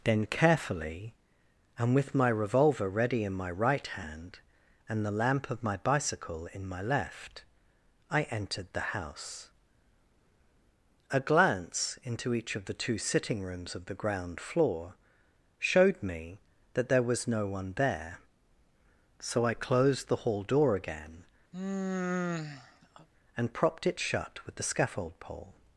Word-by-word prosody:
Then 110 Hz, -2 st, +3 dB
carefully, 105 Hz, -, +2 dB, 0.6 s
and 120 Hz, +1 st, +2 dB
with 140 Hz, 0 st, +2 dB
my 125 Hz, -3 st, +5 dB
revolver 115 Hz, +1 st, +4 dB
ready 115 Hz, +3 st, +1 dB
in 100 Hz, -1 st, -3 dB
my 95 Hz, -1 st, -5 dB
right 120 Hz, +10 st, +1 dB
hand 80 Hz, +3 st, -10 dB, 0.5 s
and 110 Hz, -1 st, -2 dB
the 105 Hz, -, -2 dB
lamp 130 Hz, +6 st, +1 dB
of 120 Hz, -2 st, -6 dB
my 100 Hz, -2 st, 0 dB
bicycle 90 Hz, -, -1 dB
in 95 Hz, -1 st, -10 dB
my 90 Hz, -1 st, -8 dB
left, -, -, -3 dB, 0.7 s
I 150 Hz, +1 st, +3 dB
entered 100 Hz, -5 st, -5 dB
the -, -, -2 dB
house. -, -, -8 dB, 1.6 s
A -, -, +3 dB
glance -, -, +3 dB
into 120 Hz, 0 st, -3 dB
each 115 Hz, -1 st, -3 dB
of 110 Hz, -, -7 dB
the -, -, -7 dB
two -, -, -2 dB
sitting 100 Hz, -, 0 dB
rooms 90 Hz, -1 st, -8 dB
of 90 Hz, -, -12 dB
the 100 Hz, -, -7 dB
ground 90 Hz, -5 st, -4 dB
floor 85 Hz, +3 st, 0 dB, 0.6 s
showed 185 Hz, -, +6 dB
me 85 Hz, 0 st, -8 dB, 0.3 s
that 125 Hz, -1 st, 0 dB
there 130 Hz, -2 st, +6 dB
was 120 Hz, 0 st, 0 dB
no 110 Hz, -3 st, 0 dB
one 95 Hz, -1 st, -6 dB
there; 135 Hz, 0 st, -1 dB, 1.0 s
so 120 Hz, -, 0 dB
I 120 Hz, -, +3 dB
closed 130 Hz, +4 st, +2 dB
the -, -, 0 dB
hall 100 Hz, -4 st, -1 dB
door 140 Hz, +3 st, +4 dB
again, 80 Hz, -1 st, -10 dB, 2.1 s
and 120 Hz, 0 st, -2 dB
propped -, -, 0 dB
it -, -, +1 dB
shut -, -, -3 dB
with -, -, -14 dB
the -, -, -6 dB
scaffold -, -, -1 dB
pole. -, -, -14 dB
110 Hz, 140 wpm, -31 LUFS, 95-125 Hz, 2.1 s, showed